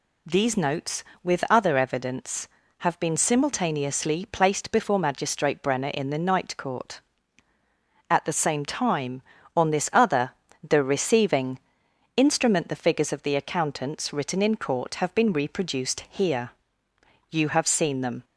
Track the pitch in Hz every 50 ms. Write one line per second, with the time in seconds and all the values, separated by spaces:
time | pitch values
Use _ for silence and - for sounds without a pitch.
0 | _ _ _ _ _ 165 151 190 214 240 220 202 160 139 147 175 _ - - -
1 | - - - _ _ 175 180 175 - - 202 233 - 180 143 131 131 - - 127
2 | 127 127 127 131 _ - - - - _ _ _ _ _ _ _ - 180 165 _
3 | 175 165 160 151 - - 240 247 285 294 - - 185 165 156 147 139 143 - -
4 | - 156 151 170 196 _ - - 190 196 202 - - - - 220 - - 202 196
5 | 170 147 139 - 147 - - - 151 143 - - - 143 131 127 135 143 - 143
6 | 135 135 147 156 170 190 190 180 - - - - - - 127 123 - - - -
7 | _ _ _ _ _ _ _ _ _ _ _ _ _ _ _ _ _ _ _ _
8 | _ _ 170 - - - 156 - - 175 156 147 143 - - - 254 240 190 147
9 | 131 123 127 135 _ _ - _ _ - _ 170 165 156 151 147 - - - -
10 | 247 196 - 127 123 131 _ _ _ _ - _ - - 160 147 139 131 143 143
11 | - - 233 226 214 180 - 135 131 131 131 - _ _ _ _ _ _ _ _
12 | _ _ _ - 269 294 - - - 240 202 170 - - 151 - - 175 156 -
13 | 151 - 151 139 - 147 143 139 - - - 180 160 147 - - 127 135 156 -
14 | - - - 143 139 - - 190 202 220 220 - - - 135 123 - - - -
15 | 180 175 _ 226 226 220 170 147 143 147 _ - 190 160 - 131 127 - - -
16 | - _ - - 196 175 139 120 123 123 _ _ _ _ _ _ _ _ _ _
17 | _ _ _ _ _ _ - 160 156 147 143 165 160 - - - 170 151 135 131
18 | 131 123 120 127 - _ _